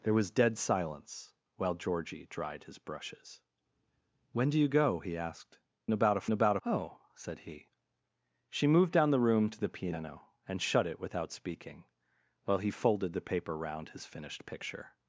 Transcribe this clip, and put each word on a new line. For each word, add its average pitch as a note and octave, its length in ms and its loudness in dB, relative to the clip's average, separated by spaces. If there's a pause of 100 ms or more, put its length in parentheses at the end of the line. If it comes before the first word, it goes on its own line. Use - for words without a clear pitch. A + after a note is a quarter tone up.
There A2 120 2
was G#2+ 160 2
dead A#2 260 4
silence, E2 760 -4 (220)
while F#2 180 0
Georgie E2 500 -4
dried D2+ 380 -8
his - 160 -16
brushes. - 640 -14 (880)
"When B2 180 2
do D3+ 80 2
you D3+ 100 4
go?" C3+ 320 4
he E2+ 160 -6
asked. E2+ 440 -8 (320)
"About G#2+ 260 4
a F#2+ 140 -4
about." G#2 260 4 (100)
"Oh," G#2 340 -4 (140)
said - 260 -10
he. D2+ 280 -16 (840)
She - 160 0
moved E3+ 260 6
down D#3 160 6
the B2+ 180 4
room A2 220 6
to - 120 -8
the G2 140 -2
piano D#2+ 520 -8 (200)
and F2+ 140 -4
shut A2 260 2
it D#2+ 140 -6
without F2+ 320 -6
speaking, - 520 -10 (600)
while G2 140 2
he G#2 100 0
folded G2 460 0
the F#2 180 -4
paper E2+ 240 -2
round D#2 340 -6
his - 140 -14
finished - 400 -14
picture. - 500 -12 (140)